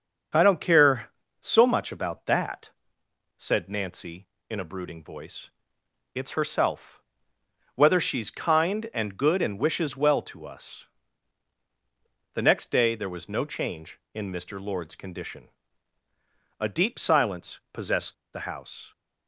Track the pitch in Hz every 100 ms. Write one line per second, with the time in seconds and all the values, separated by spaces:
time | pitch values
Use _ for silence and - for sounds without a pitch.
0 | _ _ _ 151 196 185 - 165 147 127
1 | - _ _ _ - - 247 131 - 85
2 | 90 85 - 143 160 - - _ _ _
3 | _ _ _ _ - 110 90 104 95 -
4 | 87 85 - _ _ 107 82 95 87 82
5 | 78 76 78 - - _ _ _ _ _
6 | _ 127 127 - 151 - 120 76 - -
7 | _ _ _ _ _ _ _ - 151 180
8 | - 127 107 - - 156 170 214 - 120
9 | 107 95 143 185 135 98 147 - 151 131
10 | 147 135 - 85 76 67 - - - _
11 | _ _ _ _ _ _ _ _ _ _
12 | _ _ _ - 120 190 - 135 117 113
13 | 98 90 - 107 143 - 131 80 78 -
14 | _ 110 101 90 - 98 101 95 82 -
15 | 95 90 82 71 - _ _ _ _ _
16 | _ _ _ _ _ _ 107 101 214 -
17 | - 151 117 90 - - _ - 87 92
18 | - - _ 90 87 73 69 - - _
19 | _ _